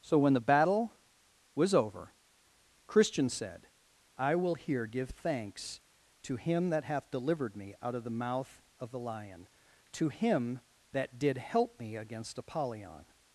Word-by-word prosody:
So 160 - +4
when 140 -1 +7
the 130 - +4
Battle 170 - +6 0.6
was - - +3
over, - - +2 0.7
Christian 215 -11 +5
said, - - -6 0.5
I 140 +5 +3
will 175 -1 +2
here 130 -8 -2
give 130 +3 -4
thanks 110 - -5 0.4
to 130 - -4
him 170 +5 +1
that 155 -2 +1
hath 140 -3 -4
delivered 130 -5 -1
me 100 0 -12
out 120 +1 -4
of 120 - -4
the 120 - -7
mouth 125 +3 -4 0.2
of 125 -1 -10
the 130 - -7
Lion, 105 -6 -9 0.4
to 160 -2 0
him 130 - +1 0.3
that 130 -2 -3
did 140 -1 +2
help 235 - 0
me 110 -1 -9
against 110 +2 -9
Apollyon. 120 - -6
130 Hz, 155 wpm, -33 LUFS, 115-155 Hz, 0.7 s, when